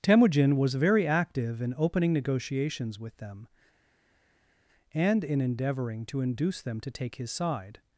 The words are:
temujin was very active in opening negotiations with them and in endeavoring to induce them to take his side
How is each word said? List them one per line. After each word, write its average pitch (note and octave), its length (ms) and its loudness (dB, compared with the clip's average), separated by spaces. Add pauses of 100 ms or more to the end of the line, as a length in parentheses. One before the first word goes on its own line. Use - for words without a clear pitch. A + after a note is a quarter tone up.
temujin D3+ 540 6
was C3+ 160 2
very F3+ 320 2
active C3+ 560 -2
in B2 160 -4
opening E3+ 340 0
negotiations C3+ 880 -2
with A2+ 180 -14
them G2+ 300 -14 (1400)
and F#3+ 320 2
in C#3+ 160 0
endeavoring B2 640 -2
to C3+ 160 -6
induce C3 420 -2
them A2+ 200 -6
to C#3 100 -10
take B2 260 -8
his A#2+ 140 -8
side A2 480 -6 (200)